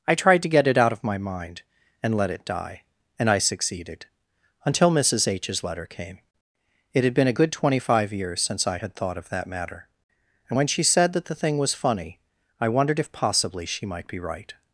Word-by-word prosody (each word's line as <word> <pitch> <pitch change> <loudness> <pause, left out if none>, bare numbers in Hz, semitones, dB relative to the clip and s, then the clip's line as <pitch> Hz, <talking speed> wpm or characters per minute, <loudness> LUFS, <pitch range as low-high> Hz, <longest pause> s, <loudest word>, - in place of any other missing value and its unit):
I 160 - +5
tried 180 +2 +6
to 175 - -2
get 145 -3 +5
it 130 -1 +3
out 115 -2 +6
of 110 - -9
my 100 -1 -2
mind, 90 -3 -9 0.4
and 110 -1 -1
let 100 -2 0
it - - -10
die, - - -8 0.4
and - - +2
I - - +5
succeeded. - - -2 0.6
Until 160 +5 +5
Missus 135 -9 +4
H.'s 95 0 -3
letter 85 -1 -7
came, - - -14 0.7
it 130 - +2
had 130 -1 +2
been 135 0 +4
a 125 - +2
good 160 +7 +2
twenty 140 -5 +1
five 110 -4 +1
years 90 -3 -4
since - - 0
I - - -2
had - - -9
thought - - -6
of - - -13
that - - -6
matter; - - -10 0.6
and 120 - -2
when 140 +2 +2
she 170 +5 0
said 175 +2 +5
that 175 -1 -3
the 160 - -7
thing 155 -1 -2
was 140 -2 +2
funny 90 -6 -3 0.4
I 115 - +1
wondered 140 +6 +1
if 150 - -3
possibly 85 -1 0
she 90 - -5
might 85 -4 -9
be 95 - -10
right. 90 - -10
120 Hz, 215 wpm, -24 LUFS, 95-150 Hz, 0.7 s, tried